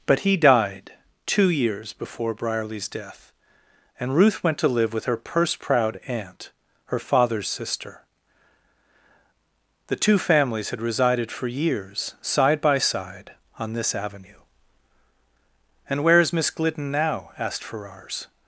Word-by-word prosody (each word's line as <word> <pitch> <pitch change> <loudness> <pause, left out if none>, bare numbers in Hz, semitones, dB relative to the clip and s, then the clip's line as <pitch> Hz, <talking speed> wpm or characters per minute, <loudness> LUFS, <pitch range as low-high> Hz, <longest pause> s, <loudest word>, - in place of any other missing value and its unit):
But 135 - +4
he 195 0 +3
died, 115 - +4 0.3
two 200 -3 +4
years 115 - -1
before 115 -1 -5
Brierly's 110 -2 -4
death, - - -12 0.7
and 130 +2 -3
Ruth 200 +5 +5
went 160 -4 +1
to - - +3
live 115 -3 0
with 110 - -4
her 120 - 0
purse 170 +8 0
proud 110 -2 0
aunt, 105 -8 -8 0.3
her - - -3
father's 115 -5 +1
sister. - - -5 1.9
The - - -2
two 210 -2 +4
families 135 - +2
had 125 - -6
resided 120 0 +1
for 125 - -5
years, 120 -7 -3
side 145 +3 +2
by 145 -3 +4
side, - - -2 0.3
on 110 -1 -5
this 115 -1 -1
avenue." 100 0 -8 1.5
"And 145 +2 -2
where 170 +1 +8
is 170 - +1
Miss 165 -2 +2
Glidden 155 -3 -3
now?" 155 +1 -1
asked - - -5
Ferrars. 100 -3 -9
120 Hz, 135 wpm, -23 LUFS, 110-155 Hz, 1.9 s, where